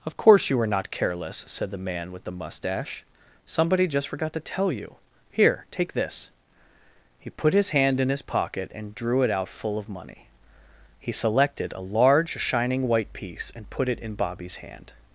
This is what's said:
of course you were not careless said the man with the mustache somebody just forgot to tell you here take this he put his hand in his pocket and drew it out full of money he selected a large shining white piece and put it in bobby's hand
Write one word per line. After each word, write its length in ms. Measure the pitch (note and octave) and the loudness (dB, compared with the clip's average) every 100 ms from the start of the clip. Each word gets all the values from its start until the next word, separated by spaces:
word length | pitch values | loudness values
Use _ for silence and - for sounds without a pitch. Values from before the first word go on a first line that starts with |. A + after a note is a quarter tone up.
of 140 | - - | -8 6
course 320 | - G3+ - | 8 8 6
you 80 | C3 | 2
were 100 | A2 | 2
not 240 | G2 - | 0 -2
careless 520 | - G2+ F2+ E2 - - | -2 -2 -2 -4 -6 -2
said 240 | - G2 | -2 -2
the 60 | F#2+ | -4
man 340 | F#2+ F2 E2+ | -4 -4 -6
with 120 | F2+ | -8
the 80 | F#2 | -8
mustache 720 | F2+ E2+ - F#2 F#2+ C#3+ - _ _ _ _ | -8 -6 -4 -2 -4 -4 -10 _ _ _ _
somebody 400 | - - E3 F#3 | -4 0 2 2
just 220 | F#3 C#3 - | 2 0 -2
forgot 260 | D3+ D#3+ | -4 -4
to 60 | D#3+ | -4
tell 320 | - - G3 | -6 -2 -2
you 240 | A2+ - - _ _ _ | -2 -6 -14 _ _ _
here 380 | - F#3 F#2+ - | 4 4 4 -8
take 240 | - F3+ | -4 -2
this 360 | B2 E2+ - - _ _ _ _ _ - - _ _ | 0 0 0 -2 _ _ _ _ _ -20 -20 _ _
he 100 | A#2 | -12
put 240 | - D3+ | 0 2
his 160 | F#3+ G3 | 2 2
hand 300 | C#3+ C3+ C3 | 2 2 2
in 100 | C3 | 0
his 140 | C#3 | -2
pocket 500 | - A2+ F2 - F2+ | -2 -2 -2 -6 -8
and 200 | G#2+ G#2 | -8 -12
drew 280 | G#2 A#2 B2+ | -6 0 2
it 60 | B2 | 2
out 200 | G2 F#2 | 0 -4
full 280 | - A2 G#2+ | -6 -4 -4
of 120 | G2+ | -6
money 360 | F#2 - - - _ - - - - - - | -10 -12 -18 -20 _ -20 -20 -20 -20 -20 -10
he 120 | - | -2
selected 600 | - A2+ A2+ C#3+ - F2+ | 0 2 4 2 0 -6
a 80 | - | -6
large 580 | F#2+ G#2+ B2+ D3 E3 - | -4 4 6 6 2 -4
shining 480 | - B2 B2 C3 B2+ | -2 0 0 0 2
white 240 | A2+ A2 | 0 0
piece 400 | - F#2+ E2+ - A#2 | -10 -10 -6 -8 -8
and 140 | G#2+ | -10
put 180 | - B2+ | -2 -2
it 120 | A#2+ | -2
in 160 | A2+ G2+ | -6 -2
bobby's 400 | F2+ F#2 F2+ - | -4 -2 -6 -6
hand 360 | - A1 - - - | -8 -16 -18 -20 -20